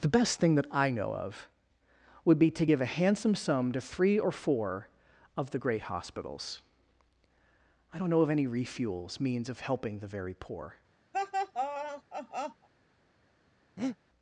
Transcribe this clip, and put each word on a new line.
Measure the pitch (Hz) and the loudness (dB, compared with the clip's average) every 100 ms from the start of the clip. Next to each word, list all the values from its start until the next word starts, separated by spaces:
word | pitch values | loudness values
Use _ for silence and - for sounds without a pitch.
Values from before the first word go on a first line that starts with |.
The | 151 | 4
best | 240 240 - | 4 4 4
thing | 170 | 4
that | 147 135 | 4 2
I | 143 139 | 2 2
know | 120 107 | 2 -2
of | 104 95 - - _ _ _ _ _ _ - | -4 -6 -10 -20 _ _ _ _ _ _ -2
would | - 156 | 4 6
be | 160 | 6
to | - | 4
give | 156 143 | 4 4
a | |
handsome | 123 - 185 208 226 | 2 2 2 4 2
sum | 196 - 135 127 | 0 0 0 0
to | 127 | -2
three | - - 190 208 | -6 2 4 4
or | 196 | 0
four | - - 127 101 95 - _ _ _ _ - | -2 0 0 0 -4 -8 _ _ _ _ -6
of | 131 | -4
the | 131 | -2
great | 127 110 | 0 -2
hospitals. | - 90 - - 71 71 - - _ _ _ _ _ _ _ _ _ _ _ _ _ | -2 -6 -6 -10 -10 -10 -12 -14 _ _ _ _ _ _ _ _ _ _ _ _ _
I | 165 | -4
don't | 180 | 2
know | 165 | 4
of | 151 | 4
any | 151 135 | 2 0
refuels | 120 123 - 117 90 87 - | -2 -4 -4 -4 -4 -8 -4
means | 135 123 117 | -2 -2 -6
of | 120 | -8
helping | - 127 120 104 | -4 -4 -4 -8
the | 101 | -8
very | 101 92 92 | -8 -8 -10
poor." | - 92 73 - _ _ _ 381 392 392 392 240 277 285 294 285 _ - 240 226 277 - _ _ _ _ _ _ _ _ _ _ _ - 262 220 _ _ | -12 -12 -12 -16 _ _ _ -6 -4 -4 -4 -4 -6 -6 -8 -12 _ -14 -10 -8 -8 -10 _ _ _ _ _ _ _ _ _ _ _ -6 -6 -6 _ _